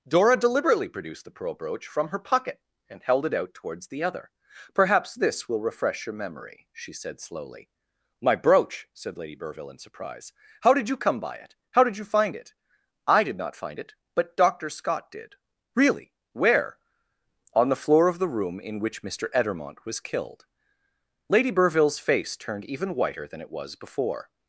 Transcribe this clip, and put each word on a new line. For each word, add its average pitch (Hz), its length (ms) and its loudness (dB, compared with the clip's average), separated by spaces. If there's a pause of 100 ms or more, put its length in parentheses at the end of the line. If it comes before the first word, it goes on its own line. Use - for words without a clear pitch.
Dora 190 280 6
deliberately 240 540 2
produced 80 360 -10
the - 60 -16
pearl 85 220 -6
brooch 80 320 -8
from 151 220 -4
her 180 120 -8
pocket, - 420 -2 (280)
and 101 140 -18
held 135 220 2
it 143 100 -2
out 92 180 -4
towards 87 340 -10
the 139 160 -8
other. - 280 -8 (420)
"Perhaps 190 400 2
this 190 340 -2
will 113 140 -2
refresh - 460 -2
your 110 80 -8
memory?" 78 580 -12
she - 180 -14
said 78 280 -12
slowly. 69 500 -14 (500)
"My 117 160 4
brooch!" 147 600 2
said 92 200 -10
Lady 80 200 -10
Burville 76 340 -12
in 65 80 -18
surprise. - 560 -14 (280)
"How 247 120 6
did 247 160 0
you 262 80 -4
come 143 220 0
by 123 160 -8
it? 107 200 -20 (160)
How 254 120 6
did 214 160 0
you 214 40 -12
find 214 320 0
it?" - 200 -16 (500)
"I 196 180 6
did 123 140 -4
not 85 180 -6
find 76 240 -10
it, - 160 -14 (200)
but 175 240 -2
Doctor 160 320 2
Scott - 420 -6
did." - 240 -16 (400)
"Really! - 380 2 (180)
Where?" 160 460 0 (720)
"On 120 160 4
the 131 80 2
floor 156 320 6
of 175 120 -2
the 185 80 0
room 98 300 -4
in 104 220 -8
which 107 240 -6
Mister 104 300 -8
Edermont 92 500 -2
was 110 160 -8
killed." - 460 -8 (840)
Lady 247 240 4
Burville's 160 480 4
face 117 380 0
turned 104 260 -8
even 147 320 -6
whiter 78 320 2
than 80 140 -12
it - 80 -12
was 71 260 -8
before. - 540 -6 (180)